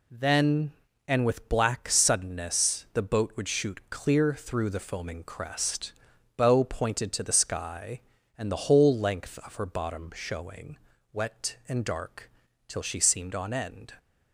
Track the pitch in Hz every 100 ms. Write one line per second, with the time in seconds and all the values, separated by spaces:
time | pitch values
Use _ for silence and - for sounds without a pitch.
0 | _ 117 135 143 147 147 151 - _ _
1 | - 131 117 - - 113 113 127 - -
2 | - 110 92 90 85 - - - - 120
3 | 98 110 113 - 101 - 107 92 _ -
4 | - 143 151 143 - 120 107 95 - 92
5 | 87 82 - - 82 - - - - -
6 | - _ _ - 120 127 127 - 117 104
7 | 104 - - - - 85 85 85 98 127
8 | _ _ _ - 107 90 - 143 147 120
9 | 101 92 - - - - 98 - 82 80
10 | 82 82 - 80 87 95 85 151 _ _
11 | _ 104 113 _ - - - 127 104 82
12 | 85 - - _ _ _ _ 101 - -
13 | - 98 90 92 95 127 92 101 107 -
14 | _ _ _